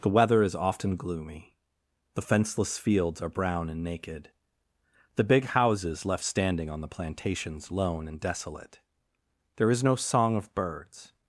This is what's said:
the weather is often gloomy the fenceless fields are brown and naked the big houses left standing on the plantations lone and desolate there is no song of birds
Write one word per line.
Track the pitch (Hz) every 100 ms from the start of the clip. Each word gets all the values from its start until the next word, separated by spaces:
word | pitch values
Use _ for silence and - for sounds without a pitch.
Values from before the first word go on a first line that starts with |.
the | 107
weather | 104 113 113
is | 98
often | 87 92 - 98
gloomy | 90 90 85 76 76 - _ _ _ _ _ _
the | -
fenceless | - 107 107 - 101 -
fields | - 101 85 80
are | 82
brown | 95 92 87 82
and | 80
naked | 85 85 - 78 - _ _ _ _ _ _ _ _
the | -
big | 107 131
houses | 131 127 120 107 87 76
left | 95 92
standing | - - 95 85 78
on | 78
the | 76
plantations | - 82 80 101 90 85 78 -
lone | 92 92 82 78
and | 78
desolate | 92 85 - 76 - - _ _ _ _ _ _ _ -
there | 113
is | 120
no | 131 127
song | - 120 113 110
of | -
birds | - 92 76 - - - _